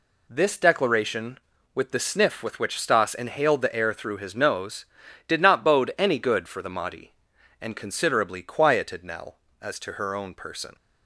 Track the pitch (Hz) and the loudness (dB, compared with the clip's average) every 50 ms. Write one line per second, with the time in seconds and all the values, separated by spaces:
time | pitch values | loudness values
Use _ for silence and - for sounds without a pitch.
0 | _ _ _ _ _ _ 120 135 180 202 - - - 175 160 - 139 120 117 110 | _ _ _ _ _ _ 0 0 0 0 2 4 4 4 6 6 2 2 2 2
1 | 107 - - 113 110 120 131 - _ _ _ _ _ _ _ 131 127 _ - 123 | 2 0 -4 -6 -6 -8 -10 -14 _ _ _ _ _ _ _ -4 -4 _ -2 -4
2 | - - - 180 214 165 - - - 110 - - 117 104 - - - - 131 113 | -2 -2 2 2 2 2 2 -4 -8 -8 -4 -2 -4 -2 -2 -6 0 4 4 4
3 | 107 - - - 123 117 - 139 143 151 151 135 - - - 117 113 110 104 - | 4 2 -2 -8 -8 -8 -4 0 2 2 2 2 0 -2 0 0 0 -2 -2 -4
4 | - 113 104 98 101 92 90 117 143 151 110 90 95 107 - - - _ _ _ | -6 -8 -6 -6 -8 -8 -2 2 2 2 2 0 -6 -10 -12 -14 -16 _ _ _
5 | - - - - _ - 165 151 175 196 180 123 - 156 151 135 127 127 - - | -20 -20 -20 -20 _ -2 0 6 6 6 6 6 6 6 6 6 4 0 0 0
6 | 190 202 165 117 107 131 113 95 87 - - 95 90 92 92 90 85 90 87 92 | 2 2 2 0 2 2 0 0 0 -4 -10 -10 -8 -8 -6 -6 -6 -6 -8 -10
7 | - - _ _ _ _ _ _ _ _ _ _ - 113 104 - - 101 - - | -18 -20 _ _ _ _ _ _ _ _ _ _ -10 -10 -10 -8 -10 -10 -6 -2
8 | 170 165 135 113 101 87 92 92 - - - - 156 151 127 101 82 - - 87 | 0 2 2 2 0 -2 -6 -12 -12 -8 0 4 4 4 4 4 0 -4 -8 -12
9 | 90 87 82 - - - _ _ _ _ _ _ 104 104 95 - - - 98 - | -10 -12 -12 -12 -12 -16 _ _ _ _ _ _ -10 -10 -10 -8 -10 -10 -8 -6
10 | 104 98 98 101 101 95 87 - - 80 80 - - - - _ _ _ _ _ | -4 -4 -4 -4 -6 -8 -12 -12 -14 -12 -10 -10 -12 -12 -14 _ _ _ _ _
11 | _ | _